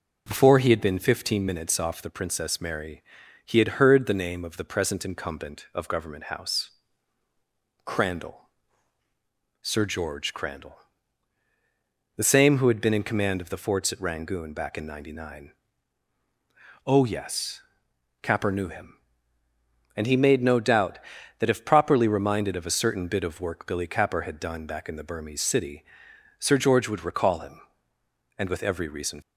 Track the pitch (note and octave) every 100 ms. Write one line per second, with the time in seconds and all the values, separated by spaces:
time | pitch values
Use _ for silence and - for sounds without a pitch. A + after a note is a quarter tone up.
0 | _ _ - A2 C3+ C3+ B2+ A2+ G#2 F#2
1 | - A#2+ - G#2+ F#2+ E2+ E2 - E2 -
2 | E2 - F2+ - D#2+ - F2 D#2 D#2 D2
3 | _ - - - - A2+ G#2+ - C3+ C3+
4 | A#2+ G2 F2+ F2 F2 - E2+ - F#2+ G2
5 | G2 F2 F#2 D#2 D2 D2 - - E2+ E2+
6 | D#2+ D2 - - - - - _ _ _
7 | _ _ _ _ _ _ _ _ - -
8 | G2 F2 - - _ _ _ _ _ _
9 | _ _ _ _ _ _ - A2 G2+ -
10 | E2 C#2+ - - D2 C#2 C#2+ - _ _
11 | _ _ _ _ _ _ _ _ _ _
12 | _ - G#2+ C#3 C#3+ C#3 C3 G#2+ A2 A2
13 | G2+ A2 G2+ F#2 F2+ F#2 - F#2+ - E2
14 | F#2 D#2+ D#2+ F#2 D#2+ D2+ D2 - D#2 D2+
15 | D2 D#2 D#2 C#2+ C#2+ _ _ _ _ _
16 | _ _ _ _ _ _ - - - C#3
17 | B2 D#2 - - - - _ _ _ _
18 | _ _ - G#2 G#2+ G2 F#2 - F2+ _
19 | _ _ _ _ _ _ _ _ _ -
20 | A2+ C3 C#3 C3+ B2+ B2 A2 A2+ F2+ -
21 | - - - _ A2 G#2+ - D3+ D3+ C#3
22 | A2+ G#2 G2+ G#2 G2+ F2+ E2+ - A#2 G#2
23 | F2 G2 F2 - F2 E2 - F2+ F2 -
24 | G#2 E2+ E2 D#2 F2+ E2 D#2 D#2 - D#2
25 | D2+ E2 D#2 D2 - C3 D2 C#2+ _ -
26 | - - _ _ - C#3 C3+ B2+ A2 G2+
27 | E2+ - G2 E2+ C#2+ - - _ _ _
28 | _ _ _ - F#2+ F2 G#2+ F2 D#2+ D2
29 | C#2+ D2 _